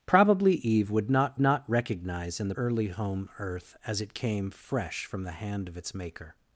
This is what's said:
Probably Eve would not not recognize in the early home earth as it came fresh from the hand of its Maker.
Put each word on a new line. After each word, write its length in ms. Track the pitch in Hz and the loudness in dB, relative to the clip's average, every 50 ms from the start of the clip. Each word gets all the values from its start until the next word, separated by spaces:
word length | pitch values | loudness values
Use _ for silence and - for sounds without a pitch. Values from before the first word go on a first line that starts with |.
| _ | _
Probably 500 | - - 185 208 208 202 185 202 190 185 | 6 6 8 8 8 6 6 6 4 4
Eve 340 | - - 113 110 107 104 101 | 4 2 2 4 4 4 2
would 180 | 104 110 104 113 | 0 0 2 2
not 260 | 135 135 139 135 - - | 2 2 2 0 0 2
not 260 | 135 135 143 131 - | 4 4 4 2 0
recognize 720 | - 113 120 117 - 110 87 87 90 87 87 87 87 87 - | 0 0 0 0 0 -6 -4 -4 -6 -6 -6 -6 -6 -6 -4
in 80 | 107 | -4
the 80 | 98 | -4
early 360 | 95 - 123 120 120 113 110 | -2 -2 -2 0 0 0 -2
home 420 | 98 87 101 107 101 98 95 98 95 - - | -2 -2 -4 -4 -2 -2 -4 -6 -8 -10 -10
earth 360 | 104 95 90 90 - - - - - | -8 -6 -6 -8 -10 -14 -20 -12 -8
as 160 | - 107 101 | -6 -4 -4
it 120 | 107 101 - | -6 -8 -6
came 380 | - - 117 107 101 98 98 | -4 -2 -2 -2 -2 -2 -4
fresh 540 | 92 - - - 139 123 95 - - - - | -8 -12 -8 -4 -4 -4 -4 -4 -8 -10 -8
from 180 | - - 95 95 | -8 -8 -8 -8
the 80 | 90 | -8
hand 360 | 80 - 107 101 104 101 95 | -8 -8 -8 -6 -4 -6 -6
of 100 | 90 85 | -6 -10
its 160 | 87 - - - | -12 -12 -10 -10
Maker. 440 | 98 90 85 - - 82 80 - _ _ _ _ | -8 -8 -8 -10 -12 -16 -16 -18 _ _ _ _